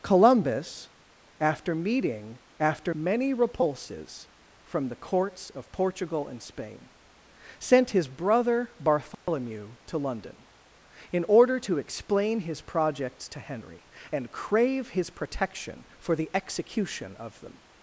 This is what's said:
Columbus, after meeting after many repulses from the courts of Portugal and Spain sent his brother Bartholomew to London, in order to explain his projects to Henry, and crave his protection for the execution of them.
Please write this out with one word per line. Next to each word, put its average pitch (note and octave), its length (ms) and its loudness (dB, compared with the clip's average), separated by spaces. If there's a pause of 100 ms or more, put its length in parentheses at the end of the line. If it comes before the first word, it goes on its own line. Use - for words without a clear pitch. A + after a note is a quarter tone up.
Columbus, F#3 880 4 (500)
after D#3 360 0
meeting D#3+ 640 -2 (200)
after D#3 360 0
many A3 400 0
repulses D#3 920 -2 (360)
from C#3 240 -2
the A#2 80 -6
courts - 540 -2
of - 220 -14
Portugal E3 560 -2
and B2 140 -12
Spain - 480 -14 (720)
sent B3+ 320 6
his E3+ 160 2
brother A#3 600 2 (100)
Bartholomew B2+ 960 -2 (100)
to E3 120 -6
London, C3 480 -6 (680)
in F3 140 0
order A#3+ 340 8
to F3+ 180 -2
explain G#3 640 0
his D#3+ 220 -6
projects C#3+ 680 -2
to - 120 -12
Henry, G#2+ 460 -12 (260)
and B2+ 200 -4
crave B3+ 580 2
his F3 200 -2
protection - 760 -6 (140)
for E3+ 160 0
the D#3+ 180 -4
execution E3 840 -4
of A2+ 220 -14
them. - 200 -18 (220)